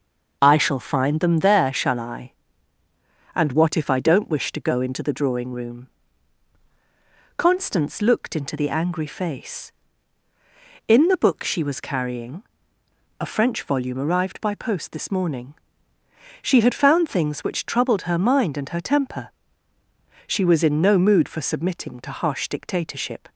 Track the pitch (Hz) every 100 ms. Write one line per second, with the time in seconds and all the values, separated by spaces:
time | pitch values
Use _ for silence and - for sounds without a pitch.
0 | _ _ _ _ 143 151 - 135 - 139
1 | 135 151 170 165 185 208 135 - 143 120
2 | 117 120 127 _ _ _ _ _ _ _
3 | _ _ _ - 156 131 160 - 147 131
4 | 147 185 - 147 - 151 - 123 127 131
5 | 147 127 143 123 123 123 120 120 127 _
6 | _ _ _ _ _ _ _ _ _ _
7 | _ _ _ - 339 370 - 180 147 -
8 | 208 - - 160 139 147 143 156 175 165
9 | 151 - 175 131 - - - _ _ _
10 | _ _ _ _ _ _ - - - 233
11 | 339 381 202 - - - 143 135 - 135
12 | 127 123 117 160 _ _ _ _ _ _
13 | _ _ - - 240 - - 135 127 127
14 | 143 180 185 - 214 202 - 190 - -
15 | - 190 175 131 123 - _ _ _ _
16 | _ _ - - - 254 220 - 277 330
17 | 330 185 151 147 - - - 233 254 208
18 | 165 170 208 277 190 143 135 170 - 285
19 | 269 - 113 _ _ _ _ _ _ _
20 | _ _ - - 180 160 156 147 185 196
21 | 190 202 - - - 143 170 - 143 127
22 | - 135 165 135 - 139 - 180 165 -
23 | - - -